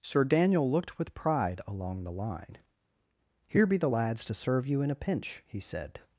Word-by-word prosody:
Sir 140 Hz, -, +3 dB
Daniel 160 Hz, +1 st, +4 dB
looked 165 Hz, +6 st, -1 dB
with 165 Hz, -, -5 dB
pride 140 Hz, -, 0 dB
along 95 Hz, -2 st, -7 dB
the 90 Hz, -, -8 dB
line. 100 Hz, +5 st, -8 dB, 0.9 s
"Here 215 Hz, +1 st, +5 dB
be 195 Hz, 0 st, +3 dB
the 160 Hz, -5 st, +1 dB
lads 115 Hz, -2 st, 0 dB
to 110 Hz, -, -4 dB
serve 130 Hz, +4 st, +1 dB
you 140 Hz, 0 st, +1 dB
in 140 Hz, -, 0 dB
a 140 Hz, -, -1 dB
pinch," 185 Hz, +3 st, -4 dB
he 105 Hz, -, -10 dB
said. -, -, -3 dB
135 Hz, 195 wpm, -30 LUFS, 110-160 Hz, 0.9 s, Here